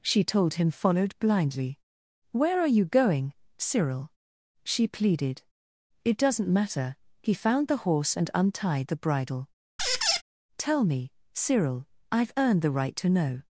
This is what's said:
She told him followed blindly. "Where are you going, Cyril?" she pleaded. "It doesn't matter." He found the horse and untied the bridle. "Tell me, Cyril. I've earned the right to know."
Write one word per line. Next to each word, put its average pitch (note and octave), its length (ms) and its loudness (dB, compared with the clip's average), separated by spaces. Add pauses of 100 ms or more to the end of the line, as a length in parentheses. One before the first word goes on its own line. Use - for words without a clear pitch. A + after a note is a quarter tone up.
She - 220 2
told F3 320 0
him E3+ 160 2
followed F#3 480 0
blindly. C#3 600 0 (520)
"Where E4 280 0
are E4+ 80 2
you G#3+ 180 4
going, D#3+ 480 2 (240)
Cyril?" C#3 540 -2 (520)
she - 240 -2
pleaded. D3+ 560 -2 (600)
"It A3+ 140 0
doesn't B3+ 320 0
matter." F3+ 480 0 (240)
He A3 120 0
found B3+ 340 0
the D4 100 0
horse D3+ 400 0
and E3+ 160 -2
untied F3+ 560 -2
the E3+ 80 -4
bridle. C3+ 540 -4 (1080)
"Tell D4 260 0
me, C3+ 280 -2 (220)
Cyril. C#3+ 520 0 (240)
I've A#3 280 0
earned A#3 240 2
the D#3 80 2
right C3+ 260 -2
to F3+ 140 0
know." C#3+ 320 0 (180)